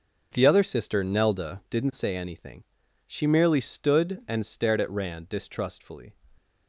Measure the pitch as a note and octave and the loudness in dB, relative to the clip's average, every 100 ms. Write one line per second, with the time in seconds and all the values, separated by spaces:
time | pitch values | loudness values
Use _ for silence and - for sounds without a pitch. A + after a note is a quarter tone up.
0 | _ _ _ - C3 F#3 F#3+ B2 - G#2 | _ _ _ 4 6 6 2 -2 0 -2
1 | F#2+ G2+ A2 F#2 D#2+ E2 _ A#2+ C3+ - | 2 2 2 0 -6 -10 _ -2 -2 -2
2 | A2 F#2 F2+ E2 - A#1+ _ _ _ _ | -4 -4 -8 -10 -16 -18 _ _ _ _
3 | _ - D3 D#3 E3+ D3+ - - C#3+ D3 | _ -2 2 4 4 2 -2 -4 2 2
4 | F3 F#3+ - A2+ G#2 - A2+ A2 - G2+ | 2 -6 -4 -4 -4 -2 0 0 0 -4
5 | F#2+ E2 E2+ G2+ - - F#2 - - D2+ | -6 -8 -6 -8 -6 -8 -6 -8 -14 -16
6 | B1+ _ - - _ _ | -18 _ -20 -20 _ _